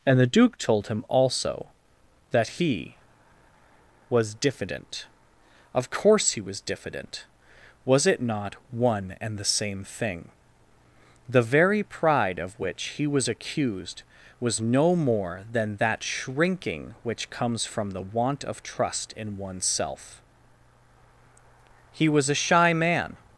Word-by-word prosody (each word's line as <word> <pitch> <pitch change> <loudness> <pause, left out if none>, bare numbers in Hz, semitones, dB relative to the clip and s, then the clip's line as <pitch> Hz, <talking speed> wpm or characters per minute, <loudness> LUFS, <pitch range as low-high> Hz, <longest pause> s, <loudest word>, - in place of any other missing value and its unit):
And 130 -2 +6
the 125 - +7
Duke 235 - +5
told 105 -2 +1
him 110 +1 -4
also 130 -1 +1 0.6
that - - +3
he - - -2 1.1
was 115 -3 +2
diffident. 130 +3 -4 0.7
Of 125 0 -1
course 210 +7 +5
he 115 - -5
was 95 0 -8
diffident. - - -9 0.6
Was 135 +6 +5
it 195 - +4
not 105 -4 -4 0.2
one 115 -6 -1
and 110 -2 -6
the 105 - -10
same 100 -2 +1
thing? 85 -3 -6 1.0
The 125 +1 +6
very 175 - +4
pride 145 - +1
of 90 +6 -9
which - - -5
he 150 - -1
was 140 -4 +1
accused 115 - -4 0.4
was 115 -3 0
no 135 +10 +4
more 100 - -1
than 110 -3 -2
that 110 -3 +1
shrinking 135 - -2
which - - -5
comes 120 -3 -2
from 105 -4 -5
the 90 - -8
want 120 +8 -2
of - - -9
trust - - -3
in 105 -2 -9
oneself. 95 -1 -3 1.7
He 160 - +1
was 150 -2 +4
a 145 - +2
shy 170 +2 +6
man. 165 0 +1
120 Hz, 130 wpm, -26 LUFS, 105-145 Hz, 1.7 s, the